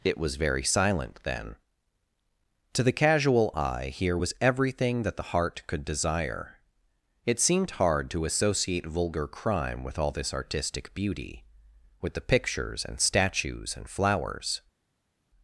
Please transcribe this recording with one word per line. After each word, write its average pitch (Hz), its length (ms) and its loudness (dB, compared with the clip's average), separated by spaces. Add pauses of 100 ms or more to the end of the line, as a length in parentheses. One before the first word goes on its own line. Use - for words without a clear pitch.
It 92 140 0
was 71 180 -2
very 69 280 0
silent 95 600 2
then. 55 320 -6 (1160)
To 127 100 2
the 127 80 6
casual 139 600 4
eye 65 400 -2
here 90 240 0
was 87 240 0
everything 127 640 2
that 95 140 -2
the - 60 -8
heart 85 440 -2
could 76 160 -4
desire. 76 760 -4 (680)
It 117 140 2
seemed 185 320 2
hard 76 400 2
to 80 140 0
associate 95 600 0
vulgar 80 420 -2
crime 65 560 -2
with 69 140 -6
all 73 140 0
this 73 220 -6
artistic - 600 -6
beauty, 73 520 -6 (560)
with 87 120 -4
the - 80 -4
pictures - 640 0
and - 140 -10
statues 73 760 0
and 55 120 -14
flowers. 92 760 0 (840)